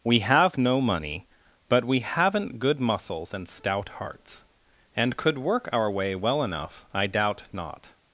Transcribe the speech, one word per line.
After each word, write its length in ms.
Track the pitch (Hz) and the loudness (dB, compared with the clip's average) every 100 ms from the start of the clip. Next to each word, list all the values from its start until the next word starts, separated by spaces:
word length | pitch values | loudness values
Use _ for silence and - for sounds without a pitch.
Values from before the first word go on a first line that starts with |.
We 160 | 117 120 | 6 4
have 380 | 104 143 180 139 | 6 6 6 4
no 240 | 123 131 | 2 2
money, 460 | 123 87 76 82 - _ _ _ _ | 2 0 -2 -10 -12 _ _ _ _
but 160 | 123 | 2
we 140 | 120 131 | 4 -2
haven't 600 | 110 - 185 202 202 117 | 0 0 2 0 -6 -2
good 200 | 131 147 | -2 0
muscles 540 | 123 101 - 85 85 | 0 0 -2 -8 -6
and 140 | 98 92 | -8 -8
stout 420 | - 98 98 101 - | -4 -2 -2 -4 -10
hearts, 460 | - - - - - _ _ _ _ | -10 -10 -16 -16 -18 _ _ _ _
and 200 | - 120 | -2 0
could 220 | 120 156 143 | 0 -2 0
work 320 | 139 240 - | -2 -2 0
our 200 | 120 107 | 0 0
way 240 | 98 98 | 0 -2
well 280 | 92 110 147 | 0 0 0
enough, 420 | 120 - 147 - - | -2 -4 -8 -14 -6
I 140 | 98 98 | -2 0
doubt 400 | 104 104 101 - | 2 0 -2 -10
not." 380 | 98 80 - - _ _ | -10 -10 -12 -18 _ _